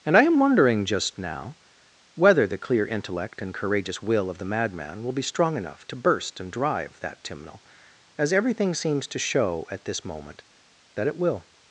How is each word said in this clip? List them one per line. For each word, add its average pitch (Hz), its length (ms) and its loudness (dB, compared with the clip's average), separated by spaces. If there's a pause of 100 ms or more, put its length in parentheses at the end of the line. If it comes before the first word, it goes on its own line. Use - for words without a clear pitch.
And 156 120 6
I 240 60 10
am 330 160 6
wondering 147 460 6
just 95 320 -2
now 87 380 -8 (600)
whether 160 320 6
the 98 100 -4
clear 107 280 2
intellect 95 560 -6
and 95 120 -6
courageous 98 480 -2
will 101 280 0
of 85 80 -8
the 92 80 -10
madman 95 580 -4
will 123 80 -4
be 131 100 -4
strong 160 360 0
enough 82 300 -8
to - 80 -8
burst 123 440 -2
and 92 120 -10
drive 113 480 -4
that - 240 -10
timnel, 76 360 -14 (580)
as 151 160 2
everything 208 400 2
seems 147 340 -2
to - 120 -8
show 92 520 0
at 95 140 -10
this - 180 -6
moment 76 400 -12 (520)
that 107 120 -2
it 151 100 -4
will. 160 260 -2 (260)